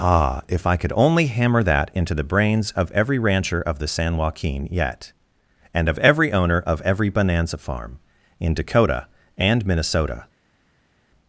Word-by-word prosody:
Ah, 85 -3 +2
if 90 -1 -4
I 90 0 +2
could - - -4
only 160 +2 +4
hammer 120 -1 +2
that 80 -6 +1
into 85 -2 -2
the 75 - -2
brains 105 +7 +1
of 90 -3 -2
every 120 +6 +1
rancher 95 -5 0
of 85 -4 -4
the 75 - -6
San 85 +1 -2
Joaquin, 80 -2 -4
yet, 80 -8 -4 0.6
and 85 -1 +1
of 75 -4 -2
every 150 - +5
owner 90 -2 +1
of 80 -4 -2
every 100 +3 +1
bonanza 90 -5 0
farm 60 +2 -11 0.4
in 80 -1 -1
Dakota - - +1 0.3
and 105 +4 +2
Minnesota. 80 -6 -1
85 Hz, 160 wpm, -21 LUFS, 80-105 Hz, 0.6 s, every